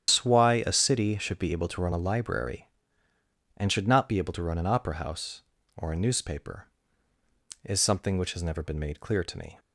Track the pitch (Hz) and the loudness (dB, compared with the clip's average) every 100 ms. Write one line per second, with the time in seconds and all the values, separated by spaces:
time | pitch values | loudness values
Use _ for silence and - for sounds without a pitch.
0 | - - 123 120 117 117 - - - 127 | 2 0 6 6 8 4 2 2 2 2
1 | 104 104 - 92 87 82 85 - 90 85 | 2 0 -4 -2 -2 0 -2 -2 -2 0
2 | 90 113 110 - 62 - - _ _ _ | 0 -2 -2 -2 -4 -8 -14 _ _ _
3 | _ _ _ _ _ - 101 - 101 131 | _ _ _ _ _ -4 0 0 4 4
4 | - 101 87 87 85 85 87 120 - 78 | 4 -2 -2 -4 -2 -2 0 0 -2 -6
5 | 73 85 - - _ _ _ - 78 80 | -6 -8 -10 -14 _ _ _ -10 -6 0
6 | 113 123 - 73 - - - _ _ _ | 0 0 -4 -8 -8 -14 -16 _ _ _
7 | _ _ _ _ _ - - 101 - 95 | _ _ _ _ _ -18 -4 0 2 2
8 | 98 92 90 87 85 80 78 76 73 73 | 0 0 -2 -2 -4 -4 -4 -4 -4 -6
9 | - 104 - 87 82 - _ | -2 -2 -2 -8 -14 -18 _